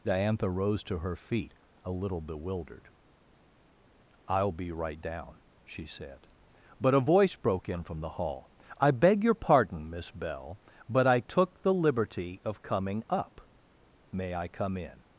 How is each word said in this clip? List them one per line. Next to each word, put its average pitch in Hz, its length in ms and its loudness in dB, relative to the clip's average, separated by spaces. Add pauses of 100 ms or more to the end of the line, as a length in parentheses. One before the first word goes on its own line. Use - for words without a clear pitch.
Diantha 104 460 0
rose 98 360 0
to 92 140 -4
her 87 160 -4
feet, - 380 -4 (300)
a 92 80 -6
little 92 300 -4
bewildered. 80 680 -8 (1400)
"I'll 98 240 2
be 87 200 -6
right 80 280 -6
down," 82 420 -10 (220)
she - 220 -14
said. - 420 -14 (520)
But 131 160 4
a 131 140 4
voice 185 280 4
broke 95 320 0
in 87 160 -6
from 82 160 -8
the 80 160 -8
hall, 73 340 -6 (280)
"I 143 140 4
beg 190 320 6
your 233 100 4
pardon, 92 560 2
Miss 85 200 -8
Bell, 78 480 -8 (300)
but 127 180 2
I 127 140 6
took - 440 0
the 190 100 4
liberty 113 720 0
of 107 160 -6
coming 98 480 -2
up; - 320 -4 (680)
may 92 240 -4
I 87 140 -4
come 98 300 -4
in?" 73 260 -12 (140)